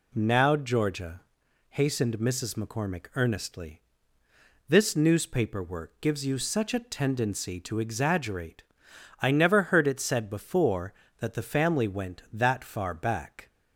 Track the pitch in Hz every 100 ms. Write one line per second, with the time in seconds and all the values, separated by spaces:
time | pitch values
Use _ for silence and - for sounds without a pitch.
0 | _ 120 110 120 139 151 127 120 104 87
1 | 87 90 _ _ _ _ _ - 147 -
2 | 120 107 117 131 113 - 101 113 101 87
3 | - 139 123 101 - - 80 80 _ _
4 | _ _ _ _ _ _ - 170 214 156
5 | 156 165 - 131 107 101 87 87 80 _
6 | 151 147 135 135 - 208 214 240 233 -
7 | 139 127 107 95 - 90 - 110 113 113
8 | 143 180 113 92 82 - _ _ _ -
9 | - - 127 143 175 208 170 175 139 131
10 | - 127 104 104 - 185 143 92 92 _
11 | _ _ 113 - - 147 165 156 110 95
12 | 92 90 - 107 123 131 - 113 95 85
13 | 113 98 69 - - _ _